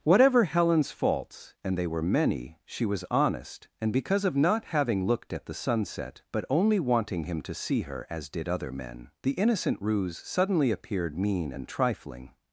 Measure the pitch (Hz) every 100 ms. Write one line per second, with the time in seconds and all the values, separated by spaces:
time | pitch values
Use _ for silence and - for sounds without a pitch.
0 | 151 202 262 247 185 170 170 165 143 -
1 | 120 73 65 - - _ 95 90 87 80
2 | 82 131 147 71 64 - - - 110 98
3 | - 127 143 69 64 - - _ 110 123
4 | - 196 190 139 160 220 - 156 127 98
5 | 95 120 - - - - - 117 101 -
6 | 65 - _ 110 - 147 214 214 127 117
7 | 107 90 80 82 - 82 - 131 73 67
8 | - 82 78 85 80 90 71 65 62 60
9 | 62 _ - 262 220 220 151 113 104 107
10 | 92 82 - - 185 180 135 107 - 98
11 | 85 76 104 95 78 67 65 - 123 107
12 | 73 64 64 _ _